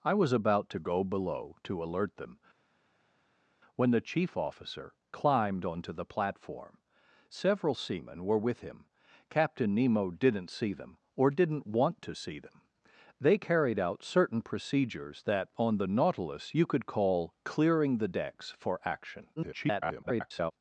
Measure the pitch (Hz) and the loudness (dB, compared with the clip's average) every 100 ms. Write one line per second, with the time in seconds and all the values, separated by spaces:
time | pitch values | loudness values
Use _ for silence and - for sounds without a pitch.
0 | - 202 156 120 104 104 - 95 80 87 | 2 4 4 6 6 4 2 -6 0 0
1 | 95 98 92 69 71 - - 90 82 90 | 2 0 0 -4 -8 -14 -8 -6 -2 -2
2 | 101 - 64 - _ _ _ _ _ _ | -2 -4 -14 -14 _ _ _ _ _ _
3 | _ _ _ _ _ _ _ - 123 113 | _ _ _ _ _ _ _ 0 2 2
4 | - 165 175 - 73 - - - 80 _ | 0 -2 -2 -2 -6 -8 -14 -12 -14 _
5 | _ - 147 131 104 95 90 82 92 82 | _ -2 2 4 2 0 -4 -4 -8 -8
6 | 87 - 101 95 - 64 - _ _ _ | -6 -2 -2 -4 -12 -14 -14 _ _ _
7 | _ _ _ - 180 202 156 123 - 92 | _ _ _ -2 0 2 0 0 -4 -6
8 | 60 78 92 110 117 117 80 60 - _ | -6 -8 0 2 2 -2 -10 -16 -20 _
9 | _ - _ 151 156 - 110 101 131 110 | _ -20 _ 0 0 0 2 4 4 2
10 | 92 85 131 104 87 - 107 80 65 - | 0 2 2 2 -8 -4 -4 -4 -10 -18
11 | _ - 135 143 170 151 107 107 147 - | _ 2 2 4 0 0 -2 2 2 0
12 | - 80 - 73 - - _ _ _ - | -12 -10 -10 -12 -14 -20 _ _ _ -20
13 | - _ 135 202 - 165 139 101 87 104 | -20 _ 2 2 2 2 2 0 -2 -4
14 | - 180 180 117 - 104 - 139 123 - | 0 2 2 0 -4 -8 0 0 0 -4
15 | 73 71 - 101 90 - 113 104 95 107 | -12 -8 -2 -2 -2 0 0 2 2 2
16 | 170 135 82 71 - 151 165 143 - 113 | 2 0 -6 -8 -4 0 2 0 -2 0
17 | 98 90 85 _ - - 156 165 147 120 | 2 2 -2 _ -8 0 2 4 2 0
18 | 104 87 71 - - - 107 90 90 78 | 0 -2 -6 -10 -18 -8 -4 -2 -4 -6
19 | - - - - - - 151 101 76 - | -10 -16 -12 -8 -8 -4 -2 -2 -4 -6
20 | - 117 - - 82 _ | -4 -4 -6 -4 -6 _